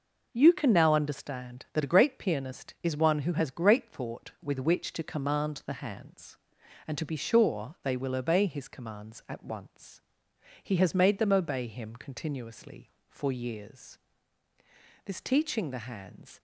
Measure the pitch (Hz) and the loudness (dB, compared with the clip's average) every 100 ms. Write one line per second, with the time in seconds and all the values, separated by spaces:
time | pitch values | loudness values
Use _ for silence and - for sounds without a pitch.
0 | _ _ _ 233 302 339 277 185 160 151 | _ _ _ 8 8 8 4 6 6 4
1 | 147 139 - 127 123 123 - 151 139 180 | 2 -4 -8 -10 -10 -14 -4 -4 4 4
2 | 269 _ - 147 131 127 - _ 170 147 | 4 _ -2 -2 -4 -10 -16 _ -4 2
3 | 156 151 139 160 151 - 185 233 _ - | 2 2 0 0 -2 2 4 4 _ -8
4 | 117 117 - _ 143 131 131 175 - - | -8 -8 -14 _ -4 -2 0 0 -2 -8
5 | 156 147 139 147 151 147 - 139 127 101 | -6 -4 -2 0 -2 -6 -8 -8 -8 -10
6 | - - - - _ _ _ - - 147 | -14 -20 -20 -20 _ _ _ -16 -8 -6
7 | 147 156 - 233 196 104 113 - 139 127 | -4 -6 2 4 4 0 -8 -6 -4 -2
8 | 131 131 127 180 202 139 - - 117 107 | -2 -2 2 2 2 -4 -10 -12 -10 -10
9 | 107 - - - - 107 98 _ - - | -12 -16 -12 -12 -8 -10 -10 _ -20 -20
10 | _ _ _ _ - - - 180 175 185 | _ _ _ _ -20 -20 -2 2 2 4
11 | 190 202 208 196 165 131 120 107 110 117 | 2 4 2 2 0 -4 -6 -8 -10 -10
12 | - 127 156 139 113 - 117 117 120 _ | -12 -8 -6 -6 -8 -14 -16 -16 -18 _
13 | _ - 139 127 120 110 104 127 - - | _ -4 -4 -2 -6 -6 -12 -18 -20 -20
14 | _ _ _ _ _ _ _ _ - _ | _ _ _ _ _ _ _ _ -20 _
15 | - 185 - 277 311 - 160 123 113 107 | -12 -10 0 0 0 -4 -4 -6 -8 -10
16 | 95 - - - | -12 -16 -20 -20